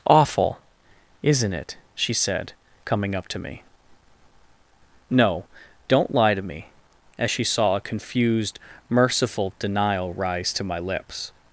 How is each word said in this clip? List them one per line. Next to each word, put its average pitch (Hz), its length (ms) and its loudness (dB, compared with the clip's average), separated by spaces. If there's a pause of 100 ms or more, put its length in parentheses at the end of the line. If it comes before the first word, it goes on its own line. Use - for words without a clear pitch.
"Awful, 147 540 4 (600)
isn't 120 320 2
it?" - 220 -8 (200)
she - 180 -4
said, - 400 -4 (320)
coming 101 300 -2
up 92 140 -6
to - 100 -8
me. - 240 -12 (1500)
"No, 104 360 2 (420)
don't - 260 2
lie 110 200 4
to 98 80 -2
me," 85 280 -12 (500)
as 117 120 -2
she - 140 -4
saw 104 320 2
a 98 60 -4
confused, 113 800 -2 (300)
merciful 120 680 0
denial 101 540 0
rise 90 400 -4
to - 100 -6
my 87 160 -4
lips. - 520 -8 (220)